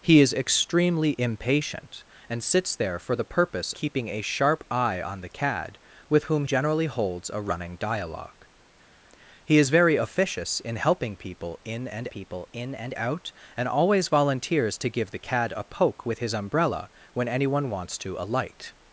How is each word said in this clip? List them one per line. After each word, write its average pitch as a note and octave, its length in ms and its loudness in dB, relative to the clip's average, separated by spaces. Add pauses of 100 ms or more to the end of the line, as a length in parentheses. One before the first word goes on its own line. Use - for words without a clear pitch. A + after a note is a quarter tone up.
He D#3+ 160 10
is C#3 140 6
extremely E3 840 2
impatient, B2 840 -2 (260)
and A#2+ 120 -4
sits - 360 0
there F#2 240 -2
for B2 160 -2
the A2+ 100 -2
purpose - 460 -2
keeping C3+ 380 -4
a G#2 120 -4
sharp C#3+ 480 0
eye A2+ 320 0
on F#2+ 200 -6
the F2 80 -10
cad, G#2+ 500 -4 (300)
with D3+ 160 6
whom D3+ 180 2
generally D3+ 440 0
holds F#2+ 420 -2
a G#2+ 120 -6
running F2 360 -4
dialogue. G#2+ 680 -6 (1000)
He D3+ 140 8
is C3+ 100 6
very E3 260 6
officious A2 640 -2
in A2+ 180 -6
helping B2 380 0
people F2 480 -8
in A#2+ 240 -8
and A2+ 200 -8
people F#2 460 -10
in B2 220 -8
and A#2+ 200 -8
out, C3 380 -4 (240)
and B2 100 -2
always E3+ 400 2
volunteers C#3+ 720 2
to B2+ 100 -2
give A2 220 -2
the - 80 -10
cad A#2 380 -2
a G2+ 80 -6
poke - 400 0
with A#2 140 -2
his A2+ 160 -2
umbrella, G#2+ 540 -2 (240)
when B2 140 -2
anyone C3+ 440 0
wants F#2 280 -6
to F#2 180 -8
alight. G#2 560 -6 (200)